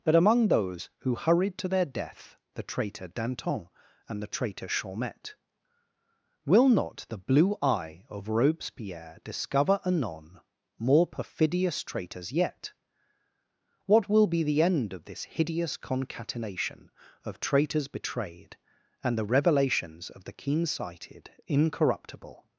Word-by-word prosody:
That 160 0 +4
among 215 +7 +6
those 90 - 0
who 130 -2 -1
hurried 180 +7 +2
to 185 - -2
their 185 0 +2
death 140 - -9 0.2
the - - -6
traitor 100 -3 -5
Danton 115 -2 -4 0.4
and 105 -2 -6
the 105 - -6
traitor 105 -3 -4
Chaumette, 120 - -4 1.1
will 260 - +7
not 240 -7 +2
the 115 - -6
blue 145 - +3
eye 85 - -1
of 100 0 -10
Robespierre 110 - -1
discover 170 +9 +1
anon 90 - -3 0.4
more 140 +9 +5
perfidious 175 +2 -1
traitors 90 +3 -7
yet? 180 - -1 1.1
What 210 +1 +5
will 215 +1 +6
be 170 -1 +1
the 150 +1 +3
end 150 - +2
of 90 - -11
this - - -9
hideous 165 -1 -2
concatenation 115 -6 -5 0.4
of - - -8
traitors 145 0 +1
betrayed 100 -11 -7 0.5
and 120 -2 0
the 110 - -1
revelations 130 - +2
of 95 - -18
the - - -11
keen 155 +4 -1
sighted 90 - -7 0.2
Incorruptible?" 150 +2 0
135 Hz, 130 wpm, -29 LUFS, 100-170 Hz, 1.1 s, will